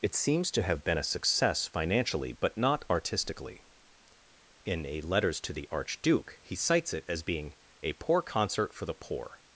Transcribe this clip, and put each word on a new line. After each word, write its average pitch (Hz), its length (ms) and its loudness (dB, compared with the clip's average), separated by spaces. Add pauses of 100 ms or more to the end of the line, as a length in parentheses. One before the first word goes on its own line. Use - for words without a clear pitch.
It - 140 0
seems 156 360 2
to 107 120 2
have 85 200 0
been 85 140 2
a 73 60 0
success - 640 2
financially, 80 680 0
but - 240 0
not 135 320 2
artistically. - 720 -2 (1040)
In 82 200 0
a 76 160 -4
letters 87 400 2
to - 120 -6
the 76 180 -6
Archduke - 720 0
he - 140 -8
cites - 380 0
it 80 140 -6
as 85 140 -2
being 76 320 -4 (300)
"a 78 100 -2
poor 170 280 2
concert - 520 0
for - 120 -8
the 80 100 -4
poor." - 460 -8 (140)